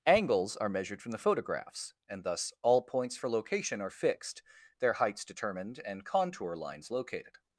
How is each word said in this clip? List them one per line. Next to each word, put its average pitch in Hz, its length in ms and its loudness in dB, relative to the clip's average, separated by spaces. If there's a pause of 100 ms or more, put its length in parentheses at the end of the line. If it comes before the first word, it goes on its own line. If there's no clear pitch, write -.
Angles 131 500 6
are 107 140 0
measured 95 320 -4
from 120 100 -8
the 110 60 -6
photographs, - 760 -2 (140)
and 98 160 -10
thus 87 380 -2
all 123 200 6
points 123 360 -4
for 135 100 -4
location 117 540 -2
are 95 80 -4
fixed, - 520 -2 (380)
their 120 140 4
heights 107 320 0
determined 98 540 -6
and 98 260 -8
contour 180 500 0
lines 76 340 -10
located. - 500 -6 (180)